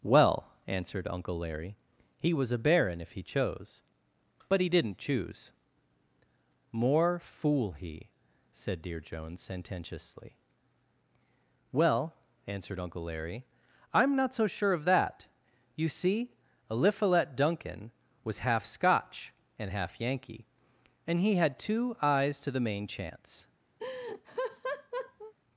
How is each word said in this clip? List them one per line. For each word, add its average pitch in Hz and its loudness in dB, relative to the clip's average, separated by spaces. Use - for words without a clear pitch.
"Well," 113 6
answered 92 -4
Uncle 90 -4
Larry, 82 -4
"he 170 2
was 131 0
a 120 -2
baron 113 2
if 82 -12
he 95 -8
chose. - -4
But 190 2
he 180 2
didn't 135 2
choose." 98 -2
"More 151 2
fool 143 0
he!" 80 -10
said 87 -6
Dear 85 -4
Jones, 80 -8
sententiously. - -10
"Well," 143 2
answered 98 -4
Uncle 87 -6
Larry, 82 -6
"I'm 269 4
not 262 0
so 220 2
sure 196 2
of 151 -2
that. 175 2
You 156 0
see, 208 0
Eliphalet 156 2
Duncan 117 -2
was 110 -2
half 117 2
Scotch - 2
and 101 -4
half 95 -4
Yankee, 123 -4
and 170 2
he 208 4
had 160 2
two 233 -2
eyes 143 2
to 139 -4
the 127 0
main 104 0
chance. - -10